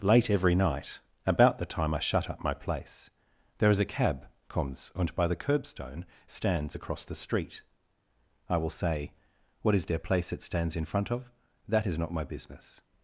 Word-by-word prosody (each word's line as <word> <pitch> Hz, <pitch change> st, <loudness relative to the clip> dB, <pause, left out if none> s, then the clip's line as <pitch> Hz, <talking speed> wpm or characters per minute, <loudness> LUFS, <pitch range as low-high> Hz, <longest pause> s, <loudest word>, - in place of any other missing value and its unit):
Late 110 Hz, +3 st, +7 dB
every 90 Hz, -3 st, +5 dB
night, 85 Hz, -7 st, 0 dB, 0.3 s
about -, -, +7 dB
the -, -, -2 dB
time 80 Hz, -1 st, -1 dB
I 75 Hz, -, 0 dB
shut 75 Hz, -, +2 dB
up -, -, -8 dB
my -, -, 0 dB
place, -, -, -6 dB, 0.5 s
there 105 Hz, -, +6 dB
is 105 Hz, -1 st, +5 dB
a 100 Hz, -, +4 dB
cab 70 Hz, -6 st, 0 dB, 0.2 s
comes 65 Hz, -1 st, -4 dB
und 85 Hz, -4 st, -1 dB
by 85 Hz, -, +3 dB
the 90 Hz, -, 0 dB
curbstone 125 Hz, -, -2 dB, 0.2 s
stands 80 Hz, -5 st, 0 dB
across -, -, -5 dB
the -, -, -8 dB
street. -, -, -2 dB, 0.8 s
I 90 Hz, -, +1 dB
will 80 Hz, -1 st, 0 dB
say 80 Hz, -3 st, -1 dB, 0.5 s
what 105 Hz, -1 st, +4 dB
is 90 Hz, -, +2 dB
der 85 Hz, -, 0 dB
place 90 Hz, +2 st, 0 dB
it -, -, -5 dB
stands 85 Hz, -1 st, -1 dB
in 80 Hz, -, -2 dB
front 100 Hz, +6 st, -1 dB
of; 120 Hz, 0 st, -3 dB, 0.4 s
that 110 Hz, +1 st, +2 dB
is 85 Hz, -4 st, -1 dB
not 85 Hz, +1 st, -3 dB
my 80 Hz, -2 st, -1 dB
business." 70 Hz, -, -10 dB
85 Hz, 190 wpm, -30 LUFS, 80-100 Hz, 0.8 s, Late